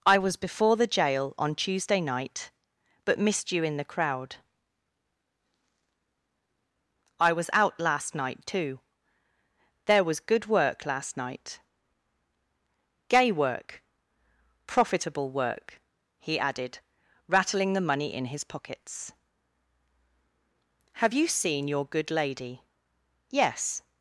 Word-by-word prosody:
I 195 0 +9
was 190 -2 0
before 220 +4 +2
the 240 0 +4
jail 135 -4 +1
on 150 0 -1
Tuesday 190 +4 0
night, 130 -4 -5 0.6
but - - +2
missed 205 -2 +1
you 175 -2 +1
in 155 -2 -2
the 145 - -5
crowd. 135 -7 -3 2.8
I 170 0 +6
was 170 0 -2
out 210 -5 +4
last 160 -3 -1
night, 130 -1 -5
too. 150 -10 -4 1.1
There 205 -2 +7
was 160 -3 -2
good 225 -1 0
work 210 -7 +2
last 140 -1 -4
night 125 +1 -9 1.5
gay 250 0 +7
work - - -3 0.8
profitable 165 - 0
work' 130 -3 -5 0.4
he 155 0 -3
added, 130 -3 -3 0.5
rattling 190 +1 +3
the 190 -5 0
money 145 +1 0
in 130 - -5
his 145 +2 -7
pockets. - - -11 1.8
'Have 230 0 +2
you' 300 +6 +2
'Seen 145 -6 0
your 140 -1 -2
good 155 +2 -3
lady? 135 -5 -3 0.7
Yes. - - +1
160 Hz, 110 wpm, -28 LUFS, 140-195 Hz, 2.8 s, I